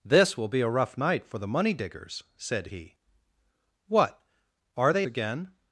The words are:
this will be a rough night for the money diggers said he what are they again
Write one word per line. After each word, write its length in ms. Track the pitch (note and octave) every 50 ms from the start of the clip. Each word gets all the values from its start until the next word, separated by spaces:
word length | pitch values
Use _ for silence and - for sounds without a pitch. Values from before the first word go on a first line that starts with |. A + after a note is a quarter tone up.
| _
this 320 | G2+ C3 F#3 G3 - -
will 120 | - A2
be 140 | G#2 A#2 C3
a 80 | A#2+ A#2
rough 280 | A#2 B2+ B2+ - -
night 300 | A#2+ C3+ E3+ F3+ B2 -
for 100 | _ -
the 100 | A2 G2+
money 260 | G2 A#2 D#3 G3+ A3+ F#3+
diggers 500 | A#2+ G#2 F2 - - F#2 - - - - _ _
said 320 | _ - - B2+ G#2 F2
he 280 | - G2+ F2+ D#2+ E2 _ _ _ _ _ _ _ _ _ _ _ _ _ _ _ _ _ _ _
what 320 | G3 G#3+ A3 D3+ - - _ _ _ _ _ _ _ _ _ _ _ _
are 180 | B2 B2 C#3+
they 160 | E3 G3 G3
again 480 | C3 A2+ B2 A2 G#2+ A#2 D3+ F#3 F#3+ _ _ _ _